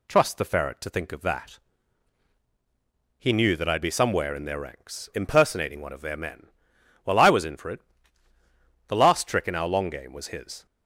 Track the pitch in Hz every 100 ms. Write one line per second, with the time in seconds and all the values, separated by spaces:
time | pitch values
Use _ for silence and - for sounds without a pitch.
0 | - 196 - - - 90 71 - - -
1 | 80 78 90 67 - - _ _ _ _
2 | _ _ _ _ _ _ _ _ _ _
3 | _ _ 131 110 113 80 82 80 82 -
4 | 123 92 73 73 73 73 69 - - -
5 | - 107 98 151 151 90 73 71 73 71
6 | 76 76 78 - - _ _ _ _ _
7 | - 98 175 123 80 71 82 113 _ _
8 | _ _ _ _ _ _ _ _ _ 107
9 | 151 170 - 98 - 85 85 95 92 73
10 | 64 69 - 73 - - _ _